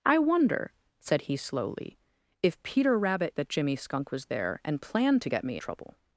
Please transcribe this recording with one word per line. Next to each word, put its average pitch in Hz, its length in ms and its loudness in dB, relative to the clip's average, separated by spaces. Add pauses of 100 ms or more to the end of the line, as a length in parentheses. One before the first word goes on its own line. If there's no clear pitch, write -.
"I 294 120 6
wonder," 320 560 2 (260)
said - 300 0
he 139 80 -2
slowly, - 580 -6 (460)
"if - 220 0
Peter 262 340 2
Rabbit 190 380 0
that 147 140 -2
Jimmy 143 260 0
Skunk 139 340 -6
was 135 160 -6
there 95 380 -4
and 151 180 -4
planned 254 400 2
to - 80 -4
get - 160 -2
me 92 140 -6
trouble. - 400 -10 (200)